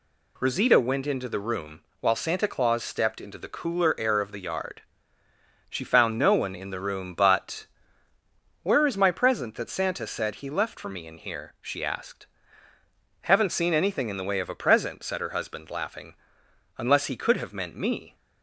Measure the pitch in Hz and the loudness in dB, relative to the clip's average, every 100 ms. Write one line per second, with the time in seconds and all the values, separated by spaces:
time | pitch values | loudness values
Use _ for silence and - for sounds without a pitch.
0 | _ _ _ _ 131 127 240 185 120 135 | _ _ _ _ -2 2 6 6 4 -2
1 | 135 135 123 107 104 107 78 80 _ _ | -2 -4 -4 -4 -2 -4 -6 -14 _ _
2 | 120 113 - 185 208 - 120 117 - - | 0 0 0 0 -2 2 2 2 -2 0
3 | 110 - 104 98 87 - 165 175 170 - | 0 0 -12 -10 -10 -6 -4 2 2 2
4 | 110 104 101 104 90 82 - - _ _ | 0 0 -2 -6 -6 -4 -6 -12 _ _
5 | _ _ _ _ _ _ _ - 123 127 | _ _ _ _ _ _ _ -10 4 6
6 | 117 110 156 196 98 92 95 95 98 98 | 6 4 4 4 0 -4 -6 -4 -2 -2
7 | 92 87 98 92 - - - _ _ _ | -4 4 6 6 0 -16 -16 _ _ _
8 | _ _ _ _ _ _ 175 269 294 196 | _ _ _ _ _ _ 2 4 4 4
9 | 190 175 262 214 117 - 113 - 190 - | 2 4 2 2 -4 -6 -6 -2 -2 -2
10 | 113 - 107 107 139 156 226 - 202 95 | -8 -2 -4 -2 -4 -2 -2 -4 -8 -8
11 | 82 80 101 78 76 _ - - 76 - | -10 -12 -10 -10 -10 _ -10 -6 -4 -6
12 | - - - _ _ - - _ _ _ | -10 -20 -20 _ _ -20 -20 _ _ _
13 | _ _ - 202 196 - 170 156 196 190 | _ _ 2 4 4 0 0 2 0 -2
14 | 117 98 95 98 90 87 156 220 127 80 | -4 -2 -2 -2 -2 -2 4 4 2 -8
15 | - 87 85 90 82 78 80 85 78 - | -8 -4 -2 -4 -6 -10 -8 -6 -6 -8
16 | 80 - _ _ _ _ _ - 120 143 | -16 -18 _ _ _ _ _ -6 2 2
17 | - 123 - 214 104 98 90 90 196 233 | 2 -2 0 0 0 -6 -8 -4 -4 -4
18 | 78 _ _ _ | -8 _ _ _